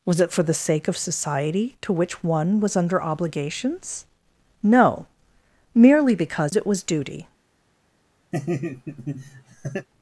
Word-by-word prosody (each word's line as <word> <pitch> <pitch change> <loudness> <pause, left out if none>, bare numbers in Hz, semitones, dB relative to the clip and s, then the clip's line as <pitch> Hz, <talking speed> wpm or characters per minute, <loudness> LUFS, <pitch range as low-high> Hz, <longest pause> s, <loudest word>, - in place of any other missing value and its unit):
Was 180 -1 +1
it 175 -1 +2
for 180 - +1
the 165 -1 0
sake 155 -1 -1
of 190 - -2
society 160 - -3
to 205 - -2
which 175 +1 -3
one 170 +5 0
was 210 -1 -1
under 180 0 +1
obligations? 165 - -5 0.6
No! 240 +4 +5 0.7
merely 255 +1 +8
because 160 -1 -3
it 215 - 0
was 200 -2 -1
duty. 155 -7 -5
180 Hz, 115 wpm, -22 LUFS, 160-210 Hz, 0.7 s, merely